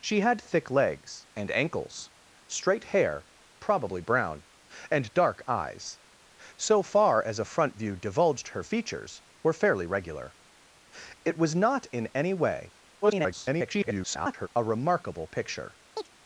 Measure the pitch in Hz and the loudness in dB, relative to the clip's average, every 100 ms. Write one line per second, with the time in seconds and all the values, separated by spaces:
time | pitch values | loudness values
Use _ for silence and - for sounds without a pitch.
0 | - 214 220 226 - 170 - 131 110 71 | 2 2 4 0 0 0 2 2 2 0
1 | - - - 110 101 - 156 98 - - | -10 -18 -14 -8 -2 0 0 -2 -6 -12
2 | - _ - - - - 180 214 - 202 | -18 _ -20 -20 -10 -2 0 0 2 2
3 | 110 71 - - - - - 196 104 92 | 2 0 -12 -20 -20 -8 0 0 0 -6
4 | 85 123 95 76 - _ _ - - 151 | 2 2 2 -6 -14 _ _ -20 -2 0
5 | 113 - 160 98 - 113 69 50 - - | 2 2 2 0 -4 -2 -2 -8 -14 -16
6 | - - - - - - - 214 - 202 | -20 -20 -20 -20 -20 -10 4 4 6 4
7 | 208 110 113 107 107 - 147 101 107 95 | 6 4 2 -4 -2 0 0 0 -6 -4
8 | 107 98 170 131 - - - 226 - 62 | -2 2 2 2 -6 -10 -4 -4 -2 -10
9 | 53 - - _ 160 160 208 110 87 98 | -12 -18 -20 _ 0 4 2 2 0 -2
10 | 85 73 64 - - _ - _ _ - | -2 -10 -12 -16 -20 _ -20 _ _ -20
11 | - - 170 165 160 165 220 269 - 123 | -20 -4 -4 0 0 4 2 2 -4 -4
12 | 110 135 170 190 127 85 - - - _ | -2 -2 -2 2 0 0 -10 -20 -20 _
13 | 208 202 147 - - 156 127 208 - 101 | 2 2 -2 -2 -2 -2 0 -2 0 -2
14 | 92 - 87 - 95 120 110 110 151 175 | -4 -4 -4 -4 -4 -2 0 0 0 0
15 | - 82 80 - 110 - 62 - _ 440 | -2 -8 -6 -6 -6 -8 -10 -16 _ -12
16 | - _ | -12 _